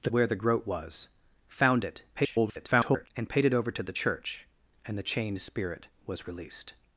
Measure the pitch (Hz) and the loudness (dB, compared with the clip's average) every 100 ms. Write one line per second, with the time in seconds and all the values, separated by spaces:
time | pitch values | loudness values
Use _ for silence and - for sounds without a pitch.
0 | - 120 113 98 113 117 104 85 80 - | 2 2 2 2 2 0 0 -6 -6 -6
1 | - _ _ _ _ - 131 123 92 - | -8 _ _ _ _ 2 4 4 0 -10
2 | _ - 139 - 107 - - 123 117 135 | _ -2 0 2 0 -2 2 2 4 0
3 | - - 113 147 139 123 113 - 92 - | 0 -8 0 2 4 2 0 -4 -6 -2
4 | 117 82 - - - _ _ _ - 101 | -2 -2 -6 -12 -18 _ _ _ -8 -6
5 | 95 - 110 98 - - 90 82 - _ | -4 -4 -2 -2 -4 -2 -4 -6 -14 _
6 | - 95 - 87 - - - - _ | -10 -8 -8 -10 -8 -8 -10 -16 _